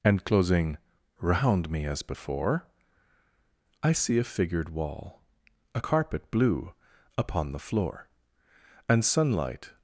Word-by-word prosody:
And 100 -3 +5
closing 90 -6 +3 0.4
'round 90 - +2
me 80 -2 -3
as 75 -1 -3
before, 70 -1 -3 1.2
I 155 - +5
see 120 -7 +3
a 120 - +4
figured 85 -8 -2
wall, 80 -2 -7 0.5
A 115 - -1
carpet 155 +6 0
blue 120 +1 +2 0.4
upon 75 -3 -2
the 70 - -8
floor, - - -3 0.8
And 115 0 +6
sunlight. 115 - +1
90 Hz, 115 wpm, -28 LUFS, 80-115 Hz, 1.2 s, And